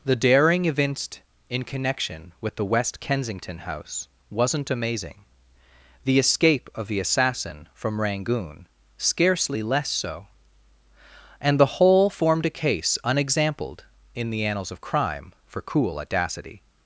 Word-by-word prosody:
The 135 -2 +2
daring 140 +9 +5
evinced 140 -3 -1 0.3
in 125 - -3
connection 130 - -4
with 110 -1 -5
the 105 - -2
West 115 +4 0
Kensington 110 -11 -4
house 85 - -7 0.2
wasn't 125 +6 0
amazing; 115 -7 -4 0.8
the 135 0 +4
escape 145 +1 +4
of 110 -3 -7
the 105 -2 -2
assassin 95 -7 0
from 110 -2 -4
"Rangoon" 100 -4 -3 0.3
scarcely 170 -8 +2
less 135 +5 -1
so; - - -3 1.1
and 145 0 +2
the 140 -1 +5
whole 190 +2 +7
formed 160 -3 +1
a - - 0
case 155 -1 +1
unexampled 145 +4 0 0.3
in 115 -1 -4
the 110 -1 -2
annals 100 -3 -3
of - - -12
crime - - -3
for - - -9
cool - - -1
audacity. - - -4
130 Hz, 130 wpm, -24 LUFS, 110-145 Hz, 1.1 s, whole